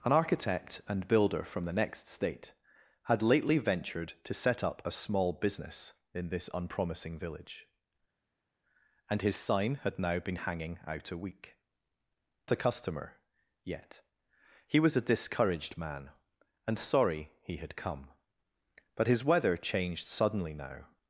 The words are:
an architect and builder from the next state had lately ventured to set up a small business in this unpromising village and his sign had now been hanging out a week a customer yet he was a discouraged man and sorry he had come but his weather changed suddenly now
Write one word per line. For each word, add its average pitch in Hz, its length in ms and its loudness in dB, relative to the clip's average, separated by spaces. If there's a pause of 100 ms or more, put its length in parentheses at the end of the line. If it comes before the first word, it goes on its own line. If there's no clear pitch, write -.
an 123 80 4
architect - 760 2
and 95 200 -2
builder 98 360 4
from 87 220 -6
the 87 80 -4
next - 340 -2
state - 460 -4 (500)
had 117 180 2
lately 143 380 4
ventured 85 540 -2 (100)
to - 100 -4
set - 300 2
up 82 200 -2
a 87 80 -2
small 92 400 2
business - 640 -4 (180)
in 87 180 -6
this 87 260 -2
unpromising 85 640 -4
village 80 480 -10 (1400)
and 101 140 0
his 101 120 2
sign 110 420 2
had - 220 -2
now 87 200 0
been 90 180 -4
hanging 85 540 -6
out 78 240 -8
a 90 60 -6
week - 400 -12 (920)
a 120 60 4
customer - 640 -2 (460)
yet - 360 -10 (680)
he 147 140 4
was 156 160 4
a 120 120 2
discouraged 104 680 2
man 71 320 -8 (560)
and 110 100 0
sorry 90 540 2 (100)
he 85 180 -8
had 78 180 -12
come 69 320 -8 (880)
but 117 100 2
his 120 180 4
weather 139 320 4
changed 90 520 -2
suddenly 104 460 0
now 67 320 -12 (240)